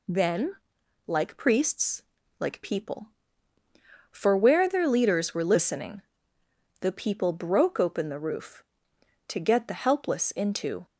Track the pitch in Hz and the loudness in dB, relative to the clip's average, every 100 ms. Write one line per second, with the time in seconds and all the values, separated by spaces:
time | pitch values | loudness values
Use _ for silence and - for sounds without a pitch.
0 | - 180 170 175 311 403 _ _ _ _ | -2 0 2 0 -4 -6 _ _ _ _
1 | - 156 147 - 269 226 302 - - - | -4 -2 -2 0 2 2 0 -2 -4 -4
2 | _ _ _ _ 139 - - 202 - - | _ _ _ _ -6 -6 -6 -6 -4 -10
3 | 220 _ _ _ _ _ _ _ _ - | -10 _ _ _ _ _ _ _ _ -20
4 | _ - 202 196 226 320 370 370 330 247 | _ -2 2 6 6 6 4 2 2 2
5 | 233 165 165 170 165 175 - 139 - 196 | 2 2 -2 -4 2 2 2 -2 -8 -14
6 | _ _ _ _ _ _ _ _ 190 190 | _ _ _ _ _ _ _ _ -4 -2
7 | 214 202 180 170 170 196 359 - 175 - | -6 -2 -2 -2 0 2 2 2 -2 -2
8 | 156 143 156 - - - _ _ _ _ | -8 -6 -6 -6 -10 -20 _ _ _ _
9 | _ _ - - 170 233 226 180 254 294 | _ _ -10 -4 2 0 0 -4 0 0
10 | - 160 - - 208 202 143 92 - | 0 -2 -2 -2 -4 -2 -4 -6 -10